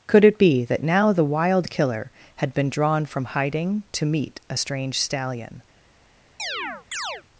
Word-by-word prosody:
Could 215 -1 +8
it 210 0 +8
be 155 -12 +5
that 125 - -2
now 195 +7 +4
the 170 -4 +3
wild 165 +5 +1
killer 130 -6 -2 0.3
had 145 -3 -3
been 140 0 0
drawn 150 +3 +1
from 140 -2 -6
hiding 155 - -2
to 155 - -1
meet 150 -4 -3
a 135 - -5
strange 135 0 -2
stallion? 130 -5 -4
150 Hz, 145 wpm, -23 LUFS, 135-175 Hz, 0.3 s, Could